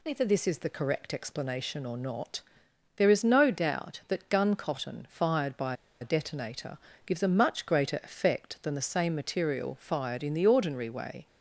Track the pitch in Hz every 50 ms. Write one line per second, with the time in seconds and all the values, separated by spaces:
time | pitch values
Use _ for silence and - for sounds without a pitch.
0 | _ 320 285 - 262 202 202 185 - 196 160 - - 151 - - 156 135 143 -
1 | - - - - - - _ 156 139 131 127 127 131 - - 151 135 123 120 123
2 | 127 135 117 120 - - - - _ _ _ _ _ _ _ _ _ _ _ -
3 | 202 202 208 202 - 226 247 269 294 269 185 - 170 151 139 - - - - -
4 | - - 190 - - _ - 196 202 208 202 - - - 139 - - - - 120
5 | 131 - - - 175 160 160 156 143 139 131 - 139 131 127 - _ _ _ _
6 | 123 - 160 156 - - - 143 120 110 117 - - - - - - - - _
7 | _ - 185 - 202 190 180 196 240 - - - - - 170 147 139 - - -
8 | - - - - - 180 131 - - _ - - - 156 143 139 - - - 180
9 | 170 170 160 151 135 - - 180 170 151 139 123 - 135 135 - - - 165 147
10 | 131 123 120 123 147 147 151 160 180 208 247 262 202 165 139 123 120 113 117 123
11 | 117 123 - 127 - _ _ _